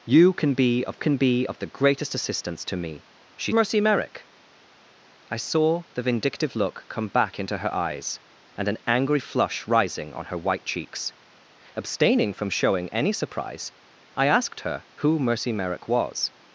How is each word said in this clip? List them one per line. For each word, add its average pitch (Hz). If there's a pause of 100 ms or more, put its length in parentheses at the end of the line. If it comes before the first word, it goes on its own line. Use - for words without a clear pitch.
"You 170
can 143
be 123
of -
can 143
be 127
of -
the -
greatest 139
assistance 90
to 92
me," 80 (280)
she -
Mercy 220
Merrick!" 208 (1000)
I 117
saw 160
the 123
vindictive 123
look 98
come 110
back 107
into 98
her 98
eyes, 80 (380)
and 101
an 98 (120)
angry 131
flush -
rising 92
on 82
her 90
white 92
cheeks. - (640)
Abstaining 147
from 101
showing 95
any 147
surprise, - (460)
I 135
asked 196
her 76 (120)
who 156
Mercy 120
Merrick 92
was. 113 (220)